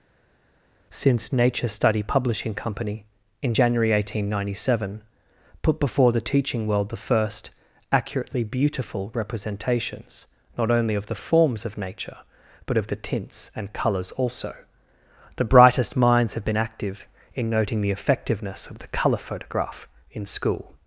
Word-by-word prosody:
Since 120 -4 +5
Nature 125 -1 +2
Study 110 0 +2
Publishing 115 -3 -1
Company, 105 -1 -6 0.4
in 120 -5 -1
January, 120 -2 +3
eighteen 105 0 -1
ninety 100 -1 0
seven, 110 -4 -1 0.6
put 155 - +1
before 130 -3 +3
the 115 - 0
teaching 130 -3 0
world 100 -1 0
the - - -7
first 110 +1 -1 0.4
accurately 125 - -1
beautiful 125 -4 -3
representations, 110 0 -4 0.3
not 115 -1 -1
only 115 -2 +2
of 105 0 -4
the 115 - -3
forms 125 -2 +2
of 110 - -7
nature 95 -3 -7 0.5
but - - 0
of - - -1
the - - -4
tints - - -3
and 105 -1 -8
colors 95 -5 -1
also, 125 -1 0 0.8
the 125 - 0
brightest 125 0 +7
minds 120 -3 +3
have 115 - -5
been 110 0 -1
active 110 -3 -4 0.3
in 115 -2 -3
noting 110 -1 0
the 100 0 0
effectiveness 100 -1 -1
of - - -14
the - - -15
color - - +1
photograph - - -6 0.2
in 105 - -7
school. 100 - +3
110 Hz, 145 wpm, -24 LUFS, 105-120 Hz, 0.8 s, brightest